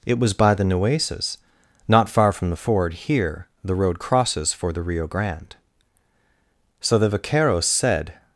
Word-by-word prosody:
It 120 Hz, -1 st, 0 dB
was 120 Hz, -5 st, +2 dB
by 105 Hz, +1 st, +5 dB
the 100 Hz, -1 st, -2 dB
Nueces 100 Hz, -, -1 dB, 0.5 s
not 110 Hz, -1 st, +5 dB
far 110 Hz, -2 st, +4 dB
from 90 Hz, -2 st, -5 dB
the 85 Hz, -, -3 dB
ford 90 Hz, -2 st, -1 dB
here 95 Hz, -, -3 dB, 0.2 s
the 95 Hz, -2 st, -3 dB
road 90 Hz, -2 st, -1 dB
crosses 110 Hz, -10 st, 0 dB
for 90 Hz, -, -5 dB
the 85 Hz, +1 st, -6 dB
Rio 85 Hz, -2 st, -5 dB
Grande. 95 Hz, 0 st, -6 dB, 1.2 s
So 115 Hz, -, +2 dB
the 110 Hz, 0 st, +2 dB
vaqueros 105 Hz, -, +1 dB
said." -, -, +1 dB
100 Hz, 160 wpm, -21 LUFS, 90-115 Hz, 1.2 s, by